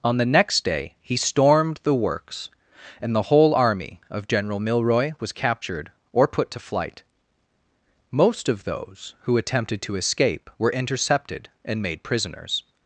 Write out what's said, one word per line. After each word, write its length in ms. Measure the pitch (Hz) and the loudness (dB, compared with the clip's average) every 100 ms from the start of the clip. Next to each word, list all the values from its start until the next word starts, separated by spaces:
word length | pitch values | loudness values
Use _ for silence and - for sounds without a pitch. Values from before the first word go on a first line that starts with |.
On 140 | 120 123 | 0 0
the 80 | |
next 380 | 120 151 202 - | 4 4 4 -2
day 320 | 95 78 - _ | -2 -4 -6 _
he 140 | - | -6
stormed 640 | 127 - - 139 151 160 151 | -4 0 4 6 6 2 -2
the 100 | 151 | 0
works, 560 | 135 98 78 - - - _ _ - - - | 0 0 -2 -10 -16 -16 _ _ -20 -20 -10
and 140 | 117 | -2
the 80 | 113 | -2
whole 300 | - 147 156 | 4 6 6
army 480 | 139 120 98 76 92 _ | 6 2 0 -6 -14 _
of 180 | 104 101 | -10 -2
General 320 | 107 104 101 | -2 -2 -4
Milroy 540 | 107 120 117 117 143 156 | 0 0 2 2 0 -6
was 140 | 110 | -10
captured 580 | - 127 117 - 85 73 _ _ | -4 -2 -2 -6 -8 -10 _ _
or 140 | 117 135 | 2 2
put 240 | - - | 2 -4
to 80 | - | -8
flight. 440 | - 98 78 - _ _ _ _ _ _ _ _ _ _ _ | -6 -4 -4 -10 _ _ _ _ _ _ _ _ _ _ _
Most 360 | 135 196 233 - | 2 2 2 -2
of 180 | 104 | -2
those 500 | - 78 - 98 - - | -4 -8 -8 -14 -20 -10
who 160 | - 120 | -2 0
attempted 440 | - 131 113 107 | 0 -4 -2 -6
to 120 | - | -6
escape 540 | 98 - - 131 78 - _ | -6 -4 0 0 0 -12 _
were 120 | 113 | -2
intercepted 800 | 131 127 135 - 143 - 76 - _ | 0 -4 -4 0 -2 -2 -12 -12 _
and 160 | - 110 | -6 -4
made 220 | 92 78 | -4 -6
prisoners. 600 | - 120 90 76 - - _ _ | -4 -4 -4 -10 -8 -8 _ _